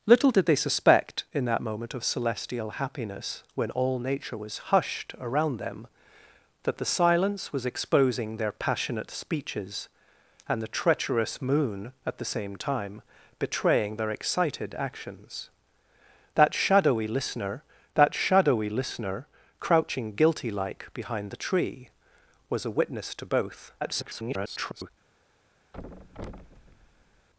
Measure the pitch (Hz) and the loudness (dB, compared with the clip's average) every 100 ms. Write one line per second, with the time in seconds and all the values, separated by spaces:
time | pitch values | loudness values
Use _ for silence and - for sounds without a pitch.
0 | - 240 277 202 170 143 135 - - 127 | 8 8 8 6 4 2 2 4 8 8
1 | - - - 147 123 117 120 107 117 127 | 6 -12 -4 -2 0 0 0 -6 -6 -6
2 | - 131 117 107 - 120 110 - 135 - | -4 -2 -2 -2 -6 -6 -6 -4 -6 -4
3 | 110 98 - - _ - 113 - 131 127 | -6 -6 -10 -12 _ -4 -2 0 0 0
4 | 123 135 - 110 107 - - 190 - - | -2 -4 -4 -8 -8 -10 2 2 2 -8
5 | - - 123 139 156 113 107 110 113 _ | -10 -8 -2 0 0 -2 -6 -8 -14 _
6 | _ - - - _ _ - - 131 - | _ -20 -20 -20 _ _ -4 -2 -4 2
7 | 170 170 196 202 - 139 123 - - 147 | 4 4 2 -2 -6 -4 -4 -4 2 4
8 | 135 120 110 110 110 - - 120 - 113 | 4 2 -4 -2 -4 -2 -2 -2 -2 -4
9 | - - - 151 - - 98 101 - _ | -6 -12 -4 -4 -4 -6 -6 -10 -14 _
10 | _ _ _ _ - 117 110 - 180 151 | _ _ _ _ -4 -2 -2 0 2 2
11 | - 120 110 - 127 147 131 98 110 _ | 2 0 0 -4 0 0 0 -4 -10 _
12 | - - 120 120 101 98 - 131 101 107 | -8 -6 -6 -4 -6 -6 -4 -2 -4 -10
13 | _ - - _ - - 180 135 107 107 | _ -20 -20 _ -4 0 2 4 2 -2
14 | 110 107 - - 170 - 104 - 139 - | -4 -2 -4 0 -2 -2 -8 -4 -6 -6
15 | - 98 104 - - _ _ _ _ _ | -12 -12 -14 -14 -14 _ _ _ _ _
16 | _ _ _ - 151 - - 196 156 113 | _ _ _ 4 4 4 4 4 4 2
17 | 107 123 - 123 98 120 _ _ _ - | 0 -2 -4 -4 -4 -6 _ _ _ 4
18 | 147 - - 190 147 117 104 107 131 - | 4 4 4 4 6 2 0 -2 -4 -4
19 | 104 98 - _ _ _ - 165 - - | -4 -4 -8 _ _ _ 2 2 4 -6
20 | 110 104 160 156 123 101 95 - - - | -6 2 2 2 -4 -4 -4 -6 -12 -12
21 | 107 110 101 95 - 185 113 117 127 _ | -6 -6 -6 -8 -2 0 0 -6 -18 _
22 | _ _ _ _ _ 117 120 110 - 110 | _ _ _ _ _ -2 0 0 0 -2
23 | - - 98 131 98 - - _ - - | -8 -12 -2 0 0 -8 -20 _ -6 -6
24 | - - 113 95 101 - - - - _ | -8 -10 -6 -6 -6 -8 -10 -10 -14 _
25 | _ _ _ _ _ _ _ - - - | _ _ _ _ _ _ _ -14 -14 -16
26 | - - - - - - - - _ _ | -20 -14 -12 -12 -18 -20 -20 -20 _ _
27 | _ _ _ | _ _ _